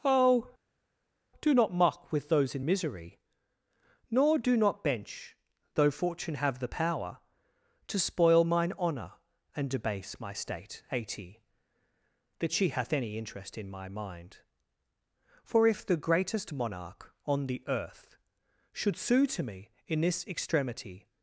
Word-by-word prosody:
Oh, 255 -3 +5 0.9
do 300 -2 +4
not 230 -6 +5
mock 175 -1 +2
with 150 -1 -1
those 145 -4 +3
in 135 -1 -4
misery, 145 - -2 0.9
Nor 290 +6 +5
do 250 -1 +2
not 205 -2 +2
bench, 125 -9 -4 0.4
though 145 -1 +5
Fortune 170 +1 -3
have 140 -2 -1
the 125 - -3
power, 165 +6 -3 0.7
To 200 - -2
spoil 165 -2 +6
mine 170 +2 +1
honour, 170 - -3 0.4
and 140 -2 -2
debase 110 -7 -4
my - - -8
state, - - -7
eighty 105 -3 -5 1.0
That 165 - -1
she 190 -4 +3
hath 125 +1 -3
any 115 -7 -1
interest 100 -3 -9
in 105 -3 -8
my 95 -1 -10
mind: 95 -4 -10 1.0
For 225 0 +4
if 225 -3 +2
the 180 - +3
greatest 180 +5 0
monarch 105 - -7
on 140 -1 0
the 130 -1 -4
earth, - - -5 0.6
Should 205 - -1
sue 260 +3 +4
to - - -2
me 100 -4 -11 0.2
in 160 -1 -1
this 175 +1 +1
extremity, 125 - -3
150 Hz, 140 wpm, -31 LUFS, 115-185 Hz, 1.0 s, spoil